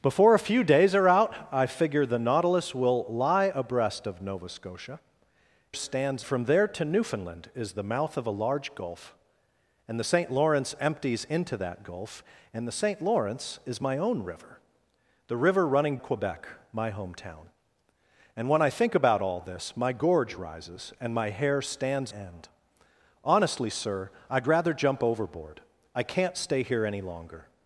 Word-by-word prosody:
Before 190 - +7
a 210 - +7
few 220 +4 +2
days 195 -3 +7
are 195 -2 +6
out, 195 +5 +6 0.2
I 130 -1 +2
figure 145 +2 +1
the 120 0 0
Nautilus 170 +9 +2
will 125 -2 +1
lie 170 - +2
abreast 120 -6 -2
of 95 -4 -8
Nova 95 -2 -9
Scotia, 90 +1 -13 0.7
stands 130 -3 -4
from 120 -1 -2
there 195 +10 +5
to 175 -6 -5
Newfoundland 95 - -3
is 110 -7 -7
the 105 0 -6
mouth 150 +9 -3
of 135 -4 -4
a 105 -2 -3
large 140 +5 -2
gulf, 85 0 -12 0.7
and 115 0 -7
the - - -2
Saint 175 -6 +1
Lawrence 145 -1 +2
empties 140 -6 -2
into 170 +3 -3
that 90 +1 -8
gulf, 90 -1 -12 0.3
and 115 +1 -6
the 120 - -7
Saint 210 -2 -2
Lawrence 145 - -2
is 125 -1 -7
my 135 0 -1
own 225 +6 -1
river, - - -14 0.7
the 120 - -4
river 185 +5 +4
running 140 0 +2
Quebec, - - -5 0.2
my 110 0 -3
hometown, 90 -5 -12 0.9
and 115 +3 -5
when 155 +2 +4
I 145 - +5
think 235 - 0
about 170 - +5
all 95 -2 -3
this, 90 0 -10
my 125 +2 0
gorge 160 - +1
rises 85 0 -13
and 115 -1 -5
my 115 -2 -1
hair 140 +6 0
stands 135 -4 -4
end! 95 -6 -15 0.8
Honestly, - - +3
sir, 95 -1 -5 0.2
I'd 130 -1 0
rather 165 +2 +3
jump 135 -1 0
overboard! 95 -10 -3 0.3
I - - -2
can't 185 -1 -1
stay 145 -7 -1
here 120 -4 -1
any 100 -1 -5
longer! 85 -3 -13
130 Hz, 165 wpm, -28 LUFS, 100-155 Hz, 0.9 s, Before